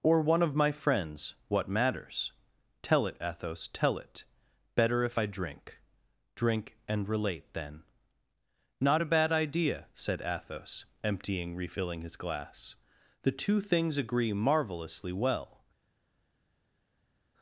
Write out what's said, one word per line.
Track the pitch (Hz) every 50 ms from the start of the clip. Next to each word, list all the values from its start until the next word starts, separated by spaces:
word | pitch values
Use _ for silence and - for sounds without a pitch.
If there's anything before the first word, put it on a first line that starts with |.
| -
"Or | 160 165 165
one | 156 151 165 170
of | 175 156 135
my | 151 147 147
friends, | 143 - - - 127 104 85 78 76 76 - - - _ _
what | _ 101 98 - -
matters?" | 98 107 123 131 104 80 - - - - - - - _ _ _ _ _ _ _ _ _
"Tell | - - 160 143 113
it, | 90 - -
Athos, | 85 85 82 - - 82 82 - -
tell | - - - - 139 107
it." | 80 - - _ - - _ _ _ _ _ _ _ _ _ _
"Better | - 113 113 120 120 123
if | 120 -
I | 117 107
drink." | 101 98 98 90 76 71 - _ - - _ _ _ _ _ _ _ _ _ _ _ _
"Drink | - 120 117 113 110 104 - _ _ _
and | - 110 104 101 101
relate, | 110 107 104 101 90 73 - _ -
then." | 82 76 73 76 78 - _ _ _ _ _ _ _ _ _ _ _ _ _ _ _ _ _ _ _
"Not | 135 139 147 160
a | 165
bad | 147 165 160 156 160
idea!" | 160 156 156 147 139 170 170 139 85 73 - - _
said | - - - 95 82
Athos, | - 87 87 80 - - 78 76 - - - - - _ _ _
emptying | - 107 101 95 - - 98 90 87 87 85
refilling | 90 90 85 - - 92 87 85 82
his | 82 82 -
glass. | - - 87 78 73 73 - - - - - - _ _ _ _ _ _ _ _ _
"The | - 135
two | 131 - - - 208 214
things | 208 - 180 165 165 165 147
agree | 139 123 107 120 123 120 113
marvelously | 104 101 107 131 151 160 135 101 90 85 82 76 - - - 90
well." | 90 95 117 131 120 82 64 - - _ _ _ _ _ _ _ _ _ _ _ _ _ _ _ _ _ _ _ _ _ _ _ _ _ _ _ _ _ _ _ _ _ _ _ _ _